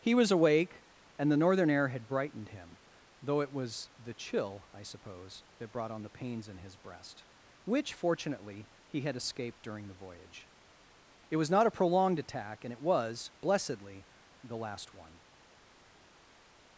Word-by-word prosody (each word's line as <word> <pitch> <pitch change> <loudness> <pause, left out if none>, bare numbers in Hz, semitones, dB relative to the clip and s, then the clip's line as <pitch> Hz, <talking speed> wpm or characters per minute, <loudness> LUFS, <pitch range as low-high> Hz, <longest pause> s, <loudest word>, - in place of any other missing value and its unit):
He 235 0 +4
was 240 -4 +7
awake, 165 -2 +5 0.4
and 145 +1 +4
the 145 - +5
northern 180 +1 +6
air 140 -1 +4
had 130 -3 -8
brightened 135 -6 -4
him, 85 -4 -18 0.4
though 145 +3 +1
it 145 -1 -3
was 125 -5 -6
the 120 -1 -12
chill, 100 -1 -5
I 100 - -17
suppose, 95 -2 -14 0.2
that 115 -2 -12
brought 115 -1 -6
on 110 -1 -9
the 105 - -12
pains 115 -3 -9
in 105 -3 -15
his 90 +1 -17
breast, - - -17 0.4
which, 265 +9 0
fortunately, 115 - -3 0.2
he 150 - -4
had 145 -2 -3
escaped 120 -1 -5
during 105 -2 -11
the 95 - -15
voyage. 90 -2 -18 0.8
It 155 - 0
was 160 +1 +1
not 215 +4 +7
a - - +2
prolonged 185 0 +4
attack, 110 -5 -8
and 120 - -8
it 120 - -16
was, 120 -9 0
blessedly, 105 - -1 0.4
the 120 -3 -10
last 105 -4 -9
one. - - -21
125 Hz, 165 wpm, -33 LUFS, 105-155 Hz, 0.8 s, was